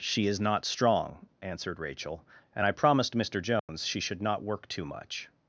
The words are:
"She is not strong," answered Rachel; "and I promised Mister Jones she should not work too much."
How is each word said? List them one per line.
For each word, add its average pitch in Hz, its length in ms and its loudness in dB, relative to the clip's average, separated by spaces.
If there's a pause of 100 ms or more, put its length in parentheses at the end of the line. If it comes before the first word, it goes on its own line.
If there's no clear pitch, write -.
"She - 240 0
is 101 160 0
not 104 240 2
strong," 85 600 2 (160)
answered 90 340 -6
Rachel; 76 480 -8 (300)
"and 104 100 2
I 101 80 6
promised 139 440 4
Mister 104 260 0
Jones 101 440 -2
she - 140 -2
should 92 220 -4
not 104 200 0
work 104 280 -6
too 85 160 -6
much." - 420 -10 (200)